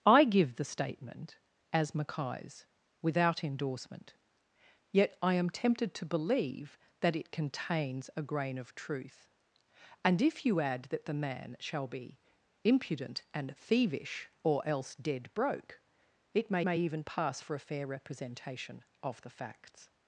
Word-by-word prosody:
I 280 - +13
give 190 - +5
the 150 - -2
statement - - -6 0.3
as 160 -2 +2
Mackay's, 150 -1 -5 0.4
without 170 +1 +4
endorsement; 135 -4 -5 0.8
yet 200 +1 +5
I 180 +1 +5
am 175 -1 +2
tempted 235 +6 +2
to 185 - -6
believe 160 - 0 0.3
that 170 -2 +4
it 160 - -5
contains 145 -3 -2
a 155 - -3
grain 140 -2 -2
of 125 -2 -10
truth; 135 -3 -8 0.7
and 185 -1 +6
if 310 +7 +3
you 220 - +4
add 130 -4 -1
that 155 +3 -5
the 155 - -4
man 140 -4 -4
shall 145 -4 -3
be 130 +1 -10 0.5
impudent 200 - +3
and 140 -2 -5
thievish, 225 - +1
or 150 -3 +2
else 135 -3 -2
dead 135 -2 -4
broke, 265 +6 -1 0.5
it 220 +2 +2
may 180 -3 +2
may 175 -1 +2
even 160 -2 0
pass 135 -1 -2
for 155 - -5
a 140 - -10
fair 140 -2 -4
representation 135 - -9 0.2
of - - -5
the - - -15
facts. - - -13
155 Hz, 145 wpm, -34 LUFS, 135-175 Hz, 0.8 s, I